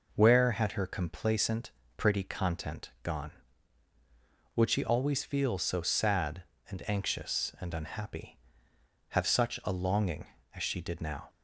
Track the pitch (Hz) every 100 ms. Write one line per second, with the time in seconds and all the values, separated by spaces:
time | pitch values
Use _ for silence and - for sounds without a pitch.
0 | _ - 107 123 123 110 104 - 95 -
1 | 87 - 110 110 - 113 - _ _ -
2 | 107 101 95 - 92 85 82 78 - -
3 | - 147 147 - _ _ _ _ _ _
4 | _ - _ _ _ - 113 - - 120
5 | 139 139 - 139 135 95 - 90 - -
6 | 107 98 78 76 - _ - 95 - 101
7 | - - - - - - 87 82 78 -
8 | 107 - - _ _ _ _ _ _ _
9 | _ 95 90 - 120 - - 92 92 104
10 | 98 80 - - _ - - 92 85 85
11 | 80 73 - _